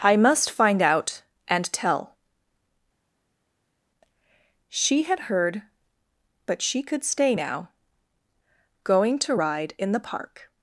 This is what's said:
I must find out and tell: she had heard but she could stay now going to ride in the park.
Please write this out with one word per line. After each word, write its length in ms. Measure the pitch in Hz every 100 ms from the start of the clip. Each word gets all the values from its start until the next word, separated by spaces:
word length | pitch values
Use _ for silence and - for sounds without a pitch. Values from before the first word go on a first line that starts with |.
I 140 | 202 208
must 320 | 233 302 -
find 320 | - 220 196
out 400 | 160 156 - - _ _ -
and 240 | 180 175
tell: 440 | - 190 143 - _ _ _ _ _ _ _ _ _ _ _ _ _ _ _ _ _ _ _ _ _ _ _ _ _ _
she 340 | - - 277
had 180 | 311 370
heard 420 | - 190 175 196 - _ _ _ _ _ _ _ -
but 160 | 180
she 200 | - 254
could 200 | 277 294
stay 300 | - - 277
now 360 | 208 139 135 180 _ _ _ _ _ _ _ _ _ _ _
going 360 | - 190 214 277
to 160 | -
ride 420 | 233 156 151 156 -
in 120 | 196
the 80 | 226
park. 520 | - - - - - _